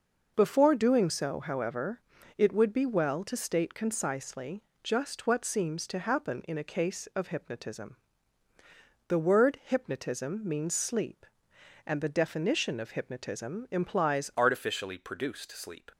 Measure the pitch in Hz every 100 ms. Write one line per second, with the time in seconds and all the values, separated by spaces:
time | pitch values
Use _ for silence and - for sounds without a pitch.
0 | _ _ _ - 202 - 294 269 226 262
1 | 170 - 143 143 143 135 113 120 160 240
2 | _ _ - - 202 190 226 240 269 202
3 | 151 147 202 240 - 170 170 - 220 -
4 | 160 135 - - 127 202 _ _ - 226
5 | 277 - - 247 - 214 165 160 - 190
6 | 196 277 294 123 - 156 151 - 170 -
7 | - 196 175 160 - 120 120 110 110 -
8 | _ _ _ _ _ _ - - _ _
9 | _ 175 160 202 262 - - 254 - 135
10 | - 123 131 208 208 151 160 - - 233
11 | 170 - - _ _ _ - - - 147
12 | 151 151 160 156 175 330 - 123 113 -
13 | - 127 - 101 117 190 254 180 175 196
14 | 156 139 139 - 123 127 110 - 98 92
15 | - 90 135 - - - - 82 -